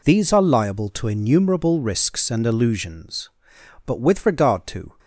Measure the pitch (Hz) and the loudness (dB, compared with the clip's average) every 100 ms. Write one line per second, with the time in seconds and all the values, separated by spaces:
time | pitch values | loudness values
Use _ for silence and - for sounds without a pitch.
0 | - 202 190 208 190 123 104 98 104 - | 4 2 4 2 4 2 0 -4 -8 -6
1 | 113 104 107 160 190 180 165 165 113 90 | -4 -2 2 2 2 0 0 0 -2 -4
2 | - - - 113 117 113 120 104 90 82 | -6 -6 -6 -2 -2 0 0 -2 -6 -14
3 | 80 - - _ _ - - - - 123 | -14 -14 -16 _ _ -20 -20 -18 -10 -2
4 | 131 190 226 160 143 95 - 95 80 _ | 0 2 0 2 2 2 -4 -14 -14 _